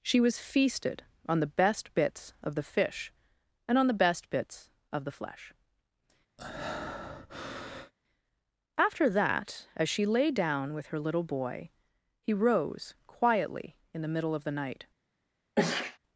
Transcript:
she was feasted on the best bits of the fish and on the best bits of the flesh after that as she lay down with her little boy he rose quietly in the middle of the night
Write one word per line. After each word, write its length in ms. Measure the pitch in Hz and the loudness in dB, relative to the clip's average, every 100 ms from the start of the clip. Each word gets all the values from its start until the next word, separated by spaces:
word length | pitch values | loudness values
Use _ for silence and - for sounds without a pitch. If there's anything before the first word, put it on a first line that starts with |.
she 180 | - 247 | 4 4
was 200 | 240 - | 4 2
feasted 640 | - 277 269 - - - - _ - | -2 2 2 0 -4 -6 -16 _ -2
on 120 | 165 | 0
the 80 | 147 | 2
best 460 | - 190 220 - | 4 4 2 -2
bits 400 | - 147 - - _ | 0 0 -2 -18 _
of 140 | 156 | -6
the 80 | 147 | -4
fish 500 | 147 - 180 - - _ _ _ _ _ - | -2 0 0 -2 -12 _ _ _ _ _ 0
and 100 | 247 | 4
on 100 | 262 | 4
the 60 | |
best 360 | 208 180 175 - | 6 4 4 -2
bits 420 | 135 - - - _ _ | -2 -2 -12 -20 _ _
of 140 | 151 | -6
the 60 | 139 | -6
flesh 420 | - - - - _ _ _ _ _ _ _ _ - - - - - - - - - - - - - - - - _ _ _ _ _ _ _ _ - | -10 -12 -12 -20 _ _ _ _ _ _ _ _ -16 -14 -10 -8 -8 -8 -10 -12 -14 -16 -14 -12 -12 -12 -14 -18 _ _ _ _ _ _ _ _ 2
after 320 | 403 - 285 | 2 4 2
that 580 | 190 165 82 - - - | 4 2 0 -4 -14 -14
as 140 | - 160 | -2 -2
she 160 | - | 0
lay 260 | 208 233 311 | 2 2 2
down 420 | 240 165 143 139 | 2 0 0 -2
with 140 | 151 - | -6 -6
her 120 | 156 | -4
little 240 | 151 170 | -2 -2
boy 460 | 165 135 127 - 170 _ _ _ _ _ | -2 -4 -4 -6 -14 _ _ _ _ _
he 120 | - | -2
rose 640 | 208 233 214 143 - - - - | 2 4 4 0 -6 -14 -18 -20
quietly 680 | - 240 220 160 - - _ _ | 2 4 4 0 -6 -12 _ _
in 80 | 165 | -8
the 60 | 156 | -2
middle 280 | 160 160 | -2 0
of 80 | 156 | -2
the 80 | 147 | -4
night 340 | 143 139 - - _ _ _ _ _ _ - 170 - - - _ | -4 -6 -8 -16 _ _ _ _ _ _ 0 2 -2 -6 -12 _